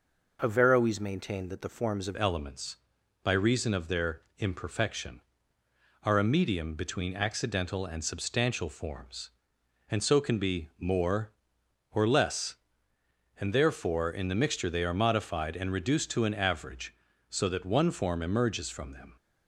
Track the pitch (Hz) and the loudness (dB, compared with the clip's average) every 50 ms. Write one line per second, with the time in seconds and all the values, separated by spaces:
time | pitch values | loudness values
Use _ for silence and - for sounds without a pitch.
0 | _ _ _ _ _ _ _ - - 120 104 123 123 127 131 127 120 113 104 98 | _ _ _ _ _ _ _ -2 -2 2 4 6 8 8 8 8 6 4 2 0
1 | 104 101 98 92 - - 104 95 92 90 95 - - 95 - - 117 110 104 98 | -4 -6 -6 -6 -6 -6 -6 -6 -4 -6 -8 -8 -8 -10 -6 -2 -2 -2 -2 -2
2 | 92 101 95 - 107 98 85 78 73 69 71 - - - - _ _ _ _ _ | -4 -4 -2 0 0 0 0 0 -6 -8 -10 -12 -12 -12 -12 _ _ _ _ _
3 | _ _ _ _ _ 98 92 95 95 113 110 - - 120 101 92 82 80 90 85 | _ _ _ _ _ 2 4 4 4 4 2 2 2 0 0 -2 -2 -2 0 0
4 | 85 82 76 - _ _ _ - 110 98 87 - - 85 - - 113 98 - - | 0 -2 -4 -6 _ _ _ -4 -4 -2 -2 -4 -8 -8 -2 -2 -2 -2 -2 -8
5 | - - 64 - _ _ _ _ _ _ _ _ _ _ _ _ _ _ _ _ | -10 -10 -14 -16 _ _ _ _ _ _ _ _ _ _ _ _ _ _ _ _
6 | - 107 104 101 101 107 135 175 185 131 98 85 78 82 82 78 92 - - 98 | 0 4 4 4 6 4 4 4 4 2 0 -2 -2 -4 -4 -4 -6 -6 -4 -4
7 | 90 92 92 98 101 107 - - - 120 101 95 90 - 101 95 95 87 82 82 | -4 -4 -2 -2 -2 -2 0 -4 -4 0 0 -2 0 0 -2 -4 -4 -4 -6 -6
8 | 80 - - 82 - - - 120 120 123 117 - 90 76 - - - 80 69 62 | -6 -6 -6 -6 -8 -2 0 0 0 0 0 -2 -6 -6 -6 -8 -8 -8 -8 -10
9 | - - - - - - _ _ _ _ _ _ _ _ _ _ _ _ 113 104 | -14 -14 -14 -14 -14 -14 _ _ _ _ _ _ _ _ _ _ _ _ -4 -2
10 | - - 147 143 139 - 120 101 98 95 90 87 80 - _ _ - 90 95 92 | 4 4 4 4 4 2 0 0 0 0 0 -2 -4 -8 _ _ -2 0 2 2
11 | 87 87 98 107 110 - _ _ _ _ _ _ _ _ _ _ _ _ - 107 | 2 2 0 0 -2 -6 _ _ _ _ _ _ _ _ _ _ _ _ 0 2
12 | 107 113 135 147 117 76 - - - - - _ _ _ _ _ _ _ _ _ | 2 4 4 4 2 2 -2 -6 -6 -8 -10 _ _ _ _ _ _ _ _ _
13 | _ _ _ _ _ _ _ - 104 101 98 131 151 160 - - - 95 82 82 | _ _ _ _ _ _ _ -6 -4 0 2 4 2 2 0 0 -2 0 0 0
14 | 82 85 82 98 95 92 92 104 143 151 - - - 90 80 87 87 87 87 95 | 0 -2 -2 -2 -2 0 2 0 0 0 0 -2 -4 -2 0 0 0 0 2 2
15 | 113 117 113 110 - - 87 80 78 80 82 87 95 95 92 95 82 123 143 156 | 2 2 2 0 -2 -2 -4 -4 -4 -4 -4 -4 -4 -2 -2 -2 0 0 0 0
16 | - - - 127 113 107 104 101 98 92 87 80 - 67 65 - - - _ _ | -2 -2 -2 0 0 0 0 2 2 0 0 0 -6 -14 -12 -12 -14 -14 _ _
17 | _ _ _ _ _ _ - - 107 92 90 90 - 90 104 135 165 175 - - | _ _ _ _ _ _ -4 -2 0 0 0 -2 -2 0 2 2 2 2 0 0
18 | 101 90 87 82 85 87 98 117 123 117 - - 85 - - - 73 67 67 71 | -2 -2 0 -2 -2 -2 0 0 0 0 0 -4 -8 -8 -10 -10 -12 -12 -12 -16
19 | - - - _ _ _ _ _ _ | -18 -20 -20 _ _ _ _ _ _